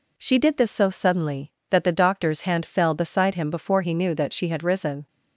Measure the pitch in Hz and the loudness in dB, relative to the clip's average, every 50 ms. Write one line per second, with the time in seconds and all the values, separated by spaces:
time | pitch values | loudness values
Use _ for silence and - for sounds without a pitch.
0 | _ _ _ _ - - 254 254 269 311 294 - 240 214 - - 202 190 185 - | _ _ _ _ -2 0 2 4 4 2 4 2 0 0 2 0 0 0 0 0
1 | - 185 180 180 160 151 143 135 143 - _ _ _ _ - 180 - 180 165 - | 0 2 2 2 -2 -2 -4 -6 -8 -12 _ _ _ _ 0 2 2 2 2 4
2 | 180 180 196 _ - 160 156 - - 190 175 165 165 - - 196 170 165 156 156 | 2 2 2 _ -2 -2 -2 -2 -2 -2 -2 -2 -2 -2 -2 0 0 0 0 -2
3 | 170 - - 196 185 196 185 175 156 151 165 160 - - 190 190 170 175 165 165 | -4 -2 0 0 0 0 0 -2 -4 -4 -4 -6 -2 0 0 0 0 0 -2 0
4 | 185 185 165 156 147 - - - 202 170 165 156 165 175 185 185 - 151 143 143 | 0 -2 0 -2 -2 -2 -2 -4 -4 -4 -4 -2 -2 -2 -2 -2 -2 -6 -6 -6
5 | 147 _ _ _ _ _ _ | -12 _ _ _ _ _ _